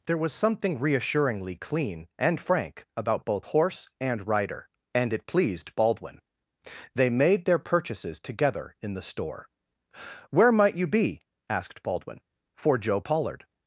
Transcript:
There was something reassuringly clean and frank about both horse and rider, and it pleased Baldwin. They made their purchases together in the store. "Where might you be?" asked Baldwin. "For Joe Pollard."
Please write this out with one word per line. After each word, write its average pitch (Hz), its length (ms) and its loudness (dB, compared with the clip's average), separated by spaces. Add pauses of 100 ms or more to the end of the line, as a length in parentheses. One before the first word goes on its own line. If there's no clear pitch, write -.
There 170 100 0
was 160 160 0
something 208 460 0
reassuringly 123 760 0
clean 101 500 -6 (100)
and 151 240 0
frank 123 460 -2 (100)
about 110 300 -2
both 101 180 -2
horse - 480 0 (100)
and 117 280 -2
rider, 101 420 -2 (240)
and 123 180 2
it 110 140 -4
pleased 127 480 -2
Baldwin. 110 480 0 (720)
They 127 160 4
made 165 360 4
their 180 120 4
purchases 131 640 -2
together 110 600 -2
in 101 140 -8
the 92 80 -6
store. - 480 -8 (800)
"Where 220 220 6
might 208 240 4
you 175 100 0
be?" 156 340 0 (300)
asked - 320 -4
Baldwin. 90 400 -6 (320)
"For 139 240 2
Joe 101 220 0
Pollard." 110 480 -4 (200)